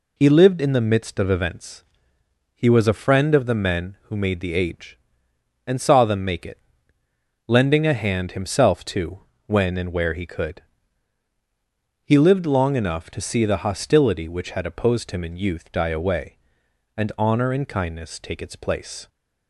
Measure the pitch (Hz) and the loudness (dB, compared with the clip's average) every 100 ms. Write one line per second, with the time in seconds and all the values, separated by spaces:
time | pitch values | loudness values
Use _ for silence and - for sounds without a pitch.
0 | _ _ 143 151 196 180 139 131 110 113 | _ _ 4 8 6 6 -2 0 2 0
1 | - - 95 92 87 92 - - _ _ | -2 -4 0 0 -2 -6 -18 -20 _ _
2 | _ _ _ _ _ _ 120 120 110 104 | _ _ _ _ _ _ 4 4 4 0
3 | - 135 147 151 120 113 95 87 92 101 | 2 2 4 2 2 -2 0 -2 -6 -14
4 | _ 107 95 90 90 85 87 - - _ | _ -4 -2 -2 -4 -2 -4 -6 -20 _
5 | _ _ _ _ _ _ - 131 - 139 | _ _ _ _ _ _ -8 -4 2 4
6 | 110 98 95 85 - - _ _ _ _ | 4 0 -4 -6 -8 -20 _ _ _ _
7 | _ _ _ _ - 120 135 151 156 123 | _ _ _ _ 0 2 4 2 2 0
8 | 107 92 92 95 92 - 117 - - 101 | -2 -2 -4 -8 -6 2 2 2 -4 -6
9 | 82 95 _ _ - 104 92 90 90 85 | -6 -10 _ _ -2 0 0 -2 -4 -2
10 | 85 82 87 - 82 - _ _ _ _ | -2 -4 -10 -8 -8 -8 _ _ _ _
11 | _ _ _ _ _ _ _ _ _ _ | _ _ _ _ _ _ _ _ _ _
12 | _ 143 160 196 165 135 135 139 98 82 | _ 4 6 2 2 0 0 0 -2 -4
13 | - - - 120 107 98 107 95 - 151 | -8 -12 -4 -2 0 0 -2 -6 2 2
14 | 127 85 82 87 - 92 87 - 117 117 | 4 0 -6 -8 -8 -8 -8 -2 -2 -2
15 | - 92 85 85 101 80 - 90 82 80 | -6 -10 -8 -6 -4 -4 -6 -4 -4 -2
16 | 92 85 65 _ _ _ _ _ _ - | -2 -4 -6 _ _ _ _ _ _ -8
17 | 107 - 110 113 127 135 139 104 87 80 | -6 -2 -2 0 -2 -4 -6 -6 -6 -8
18 | 82 - - 85 80 - - 85 - - | -14 -16 -12 -12 -12 -10 -6 -6 -8 -18
19 | - _ _ _ | -20 _ _ _